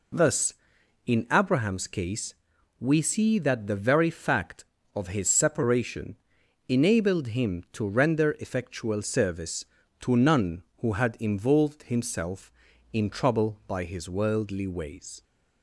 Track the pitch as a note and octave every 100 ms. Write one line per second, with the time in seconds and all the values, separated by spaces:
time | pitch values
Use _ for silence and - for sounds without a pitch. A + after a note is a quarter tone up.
0 | _ - D#3 - - - _ _ _ _
1 | - A#2 - E3 G3 D#3+ G#2+ F#2+ - -
2 | F2 G#2 - _ _ _ _ _ A#2+ D#3
3 | D3+ - A3 A3 C#3+ B2 G2+ G2+ G#2 D3+
4 | E3 - - B2+ E2+ - - _ _ G#2
5 | F2+ G2+ F#2 - D3+ - A#2+ B2 A2+ -
6 | - - _ _ _ _ - B2+ E3 A#3
7 | G3+ F3+ B2+ A2+ A#2 F2 - - G#2 G#2
8 | D#3 D#3 D3+ D3 A2+ B2+ - - A#2 G#2+
9 | - - F#2+ E2+ E2 - - _ _ _
10 | - B2 C#3 D3+ F2+ E2+ _ _ A#2 G2
11 | B2 - A2 G2+ A#2 D3+ D3+ D3 - A#2+
12 | A#2 - E2+ F#2+ - _ _ _ _ A2+
13 | G#2 - C#3 A#2 A2 G#2+ - F#2+ E2+ F#2
14 | F2 F#2 G#2+ A2 G2+ G2 G2 F2 D2+ E2
15 | - - _ _ _ _